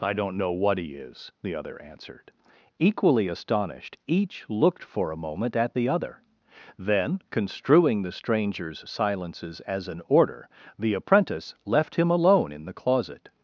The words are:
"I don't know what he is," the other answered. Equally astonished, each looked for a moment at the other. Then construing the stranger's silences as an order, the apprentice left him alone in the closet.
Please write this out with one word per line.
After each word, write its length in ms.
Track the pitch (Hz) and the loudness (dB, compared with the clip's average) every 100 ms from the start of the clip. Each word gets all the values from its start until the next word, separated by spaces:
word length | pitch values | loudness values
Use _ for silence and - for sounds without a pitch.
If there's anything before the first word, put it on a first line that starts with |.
"I 120 | 98 | -2
don't 240 | 104 98 95 | -2 -2 -2
know 140 | 92 | -2
what 260 | 90 101 95 | 2 2 2
he 180 | 82 | -4
is," 360 | 71 64 - - _ | -10 -14 -14 -20 _
the 120 | 101 | -6
other 260 | 80 71 65 | -6 -8 -12
answered. 500 | 73 73 - - - _ _ _ _ _ | -16 -18 -18 -18 -20 _ _ _ _ _
Equally 480 | 180 - 185 123 95 | 2 4 4 4 2
astonished, 720 | 85 - 110 95 65 - - - | -4 -2 0 0 -8 -16 -16 0
each 380 | 180 196 - - | 0 0 -6 -6
looked 340 | 107 165 - | 2 2 2
for 280 | - - 85 | -8 -4 -2
a 60 | 80 | -4
moment 380 | 80 78 117 | -6 -4 -2
at 200 | 117 120 | 0 -2
the 140 | 127 120 | 0 0
other. 340 | 165 65 - _ _ _ - - - | -2 -4 -12 _ _ _ -20 -20 -8
Then 420 | 95 101 92 185 _ | 2 2 2 -2 _
construing 720 | 123 98 - - 160 160 107 | -4 -2 -6 4 6 6 0
the 100 | 92 | -2
stranger's 800 | - - 110 104 95 82 76 - | -6 0 0 0 -4 -8 -10 -14
silences 680 | - 104 98 87 82 85 82 | -2 -2 -2 -6 -8 -12 -10
as 260 | - 98 92 | -6 -6 -6
an 140 | 85 - | -10 2
order, 400 | 151 151 120 - _ - - | 2 2 -2 -18 _ -20 -4
the 160 | 110 | -2
apprentice 640 | 98 - 202 190 80 - - - | -2 4 4 4 -6 -8 -14 0
left 300 | 123 160 - | 2 2 0
him 140 | 170 | 2
alone 420 | 175 170 196 78 | 4 4 4 2
in 140 | 76 80 | -8 -12
the 80 | |
closet. 560 | - - 131 87 62 - _ | -6 0 0 -2 -10 -18 _